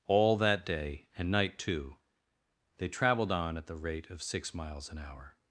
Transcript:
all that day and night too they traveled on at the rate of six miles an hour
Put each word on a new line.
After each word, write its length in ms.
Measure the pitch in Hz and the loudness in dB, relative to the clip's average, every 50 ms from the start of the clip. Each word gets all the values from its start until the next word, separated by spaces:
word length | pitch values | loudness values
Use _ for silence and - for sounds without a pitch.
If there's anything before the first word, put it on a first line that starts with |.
| _ | _
all 300 | - 98 104 107 110 113 | 6 6 8 8 6 6
that 280 | 104 110 104 101 87 85 | 6 4 4 4 2 0
day 420 | - 85 78 76 73 73 76 - _ _ | -4 -2 -2 -2 -4 -6 -8 -12 _ _
and 140 | - 87 87 | -4 -2 2
night 280 | 101 104 101 95 - - | 4 2 2 2 -2 -6
too 360 | - - 87 76 69 67 69 _ _ _ _ _ _ _ _ _ _ _ _ _ _ _ _ | -4 -2 -2 -2 -4 -8 -14 _ _ _ _ _ _ _ _ _ _ _ _ _ _ _ _
they 120 | - 92 90 | -6 -6 -6
traveled 420 | - - 131 123 123 113 110 95 | -2 0 2 2 4 2 0 0
on 260 | 95 87 85 82 82 | 0 0 0 -2 -4
at 100 | 82 80 | -6 -8
the 80 | - 82 | -10 -10
rate 340 | 80 82 82 80 80 - - | -6 -6 -6 -6 -6 -8 -12
of 140 | - 80 - | -14 -12 -10
six 300 | - - 92 - - - | -6 -6 -6 -6 -6 -8
miles 380 | 85 80 78 76 71 - - | -8 -8 -8 -10 -10 -12 -10
an 60 | 82 | -10
hour 400 | 78 73 69 67 64 69 69 _ _ _ _ | -12 -12 -12 -14 -16 -18 -20 _ _ _ _